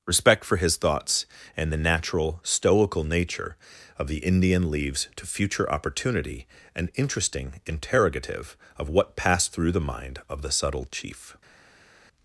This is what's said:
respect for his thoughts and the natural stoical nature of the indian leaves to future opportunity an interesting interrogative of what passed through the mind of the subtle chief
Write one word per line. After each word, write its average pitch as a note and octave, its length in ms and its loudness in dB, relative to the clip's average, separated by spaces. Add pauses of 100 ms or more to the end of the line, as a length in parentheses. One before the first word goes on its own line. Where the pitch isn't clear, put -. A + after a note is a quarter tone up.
respect A2 360 6
for G#2 140 0
his E2+ 200 2
thoughts - 500 0 (280)
and D#2+ 160 -2
the D#2 60 0
natural D#2+ 640 0
stoical G2+ 600 2
nature E2+ 520 -2 (440)
of D2 80 -2
the D#2 100 -4
indian F2+ 540 4
leaves C#2+ 440 -2
to - 100 -12
future - 440 -2
opportunity C#2+ 800 -4 (260)
an E2+ 220 -4
interesting E2+ 720 -4
interrogative - 920 -2 (220)
of D2+ 100 -6
what E2 300 2
passed F2+ 340 2
through E2+ 200 2
the - 100 2
mind C2 480 -8
of D2 120 -6
the D2 100 -6
subtle C#2 380 -2
chief - 460 -12 (880)